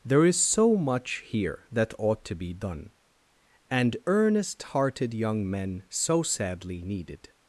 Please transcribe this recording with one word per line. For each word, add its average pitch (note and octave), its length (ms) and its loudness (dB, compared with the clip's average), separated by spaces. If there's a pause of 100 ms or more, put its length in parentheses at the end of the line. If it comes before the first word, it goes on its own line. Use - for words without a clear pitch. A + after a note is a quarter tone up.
There C#3 220 6
is F3+ 140 4
so A3 360 4
much C3 520 -2
here G2 440 -2
that A2+ 280 0
ought G#2+ 260 0
to F#2+ 100 -6
be F2 180 -8
done, F2 380 -8 (760)
and B2 360 0
earnest G#3 580 0
hearted C3 500 -2
young G#2+ 360 -2
men F#2+ 400 -4
so E3 340 0
sadly F2+ 580 -6
needed. F2+ 480 -8 (200)